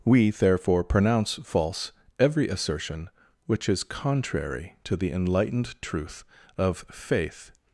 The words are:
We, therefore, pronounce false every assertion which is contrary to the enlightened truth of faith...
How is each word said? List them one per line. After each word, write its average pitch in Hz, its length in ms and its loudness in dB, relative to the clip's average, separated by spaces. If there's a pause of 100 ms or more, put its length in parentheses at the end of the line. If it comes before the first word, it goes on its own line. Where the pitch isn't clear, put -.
We, 113 280 6
therefore, 92 520 2
pronounce 107 600 2
false - 480 -2 (280)
every 147 280 2
assertion 80 600 -6 (360)
which - 240 0
is 95 140 0
contrary 80 1000 -4
to 101 120 -2
the 87 160 -2
enlightened 92 720 0
truth - 420 -8 (320)
of 95 240 0 (100)
faith... - 640 -6 (220)